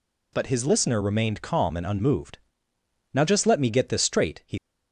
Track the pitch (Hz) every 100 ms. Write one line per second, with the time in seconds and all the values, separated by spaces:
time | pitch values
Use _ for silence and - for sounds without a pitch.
0 | _ _ _ 131 - 123 131 220 - 110
1 | 101 107 110 104 - 160 90 80 87 101
2 | 120 98 67 - _ _ _ _ _ _
3 | _ 127 156 202 - - 123 117 123 107
4 | - 220 95 - _ 101 _ _ _